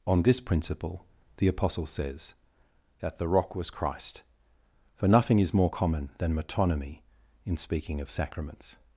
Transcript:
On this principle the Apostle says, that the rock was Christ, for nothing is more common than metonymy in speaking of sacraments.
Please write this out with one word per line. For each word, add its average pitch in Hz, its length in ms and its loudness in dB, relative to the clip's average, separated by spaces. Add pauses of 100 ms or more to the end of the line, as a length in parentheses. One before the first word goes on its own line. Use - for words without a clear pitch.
On 90 160 4
this 120 160 6
principle 82 640 -2 (320)
the 95 100 4
Apostle 90 380 0
says, 71 500 -6 (640)
that 85 180 -6
the 85 100 -4
rock 90 280 2
was 90 160 -4
Christ, - 540 -6 (680)
for 98 140 0
nothing 113 300 6
is 95 160 2
more 92 160 4
common 80 500 -2
than 82 160 -2
metonymy 78 680 -2 (440)
in 90 120 -2
speaking 78 420 -4
of 69 100 -10
sacraments. - 680 -8 (180)